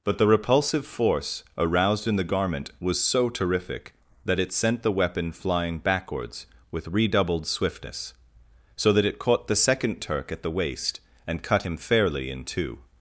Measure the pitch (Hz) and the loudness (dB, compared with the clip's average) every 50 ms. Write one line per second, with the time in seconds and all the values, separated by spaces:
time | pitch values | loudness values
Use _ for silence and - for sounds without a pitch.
0 | _ 101 101 - 107 104 110 104 - - 123 143 147 - - 151 135 - - - | _ -2 2 4 6 6 6 4 6 4 4 4 4 2 -2 -2 -4 -6 -4 0
1 | 117 104 85 71 - - - - - _ _ - 85 82 85 87 92 101 107 101 | 2 2 2 2 -2 -6 -10 -10 -12 _ _ -2 0 2 4 4 4 2 2 0
2 | - 113 104 98 90 85 98 95 98 92 80 69 69 - - - 87 90 87 - | 0 -2 0 0 0 0 0 0 0 0 -2 -4 -6 -10 -12 -4 -2 -2 0 0
3 | - - - 127 123 117 - - 95 87 90 90 - - 65 - - - _ _ | 0 0 2 2 0 0 -2 -2 -2 0 0 -2 -2 -6 -10 -10 -10 -16 _ _
4 | _ _ _ _ _ 92 92 90 92 80 - - - 113 117 117 - 113 98 95 | _ _ _ _ _ -2 0 0 0 0 0 0 0 0 0 2 0 0 2 2
5 | 92 87 - 90 85 85 82 - - 92 90 87 85 85 85 80 - 95 95 92 | 0 0 0 -4 -4 -4 -6 -4 -2 0 0 0 0 -2 -4 -2 -2 -2 -2 -2
6 | - - 76 67 60 58 - - - _ - - _ _ - 80 - 80 85 107 | -4 -6 -8 -8 -8 -8 -12 -16 -16 _ -20 -20 _ _ -8 -6 -6 -2 0 0
7 | 113 104 95 101 95 87 87 82 78 - - - 98 82 - - - 60 - - | 2 4 2 2 2 2 0 -2 -2 -4 -4 -2 -2 -2 -2 -6 -14 -12 -12 -12
8 | - - - _ - _ _ - - _ _ - _ _ _ - - 214 202 208 | -12 -14 -16 _ -20 _ _ -20 -20 _ _ -20 _ _ _ 2 2 4 6 6
9 | 202 202 - - - 123 120 - - - 107 - - - 131 135 - 113 92 - | 4 2 -2 -2 2 2 2 2 2 0 2 2 4 2 2 2 0 -4 -4 -6
10 | - - 78 69 67 - 82 - - 82 80 92 87 71 64 - - - - - | -4 -4 -4 -4 -4 -6 -10 -6 -4 -4 -2 0 -2 -2 -4 -4 -6 -8 -8 -8
11 | _ _ _ _ _ - 82 80 - - 110 98 - 87 82 78 - - 117 113 | _ _ _ _ _ -6 -6 -6 0 0 0 0 2 -2 -6 -6 0 2 2 4
12 | 104 87 71 67 65 65 65 65 65 - - - 85 65 57 57 - _ _ _ | 4 2 0 -2 -6 -6 -8 -8 -10 -6 -4 -4 -4 -4 -6 -12 -16 _ _ _